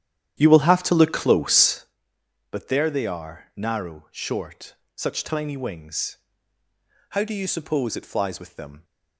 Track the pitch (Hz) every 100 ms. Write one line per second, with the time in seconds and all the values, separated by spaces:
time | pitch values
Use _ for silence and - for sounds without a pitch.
0 | _ _ _ _ 151 156 147 180 - 170
1 | 156 - 131 92 135 - - - - _
2 | _ _ _ _ _ 104 - 135 156 143
3 | 110 87 80 80 _ - 110 110 90 78
4 | _ - - 110 80 - - _ _ -
5 | 139 - - 156 151 139 123 85 78 -
6 | - - _ _ _ _ _ _ _ _
7 | _ 202 208 202 190 - 147 151 120 101
8 | - 110 98 92 90 - 73 73 _ _
9 | _